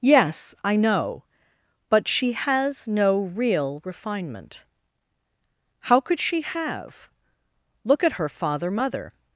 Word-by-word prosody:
"Yes, 255 - +4
I 205 +1 +1
know; 215 0 +1 0.7
but 215 -2 +4
she 250 -2 +3
has 270 0 -1
no 200 -2 +2
real 180 - -2
refinement. 195 0 -9 1.2
How 245 +1 +5
could 350 +5 -2
she 335 -2 +1
have? 320 0 -7 0.8
Look 280 +6 +3
at 330 -4 +4
her 160 -5 -3
father 150 +4 -4
mother." 255 +6 -4
220 Hz, 115 wpm, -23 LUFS, 195-270 Hz, 1.2 s, How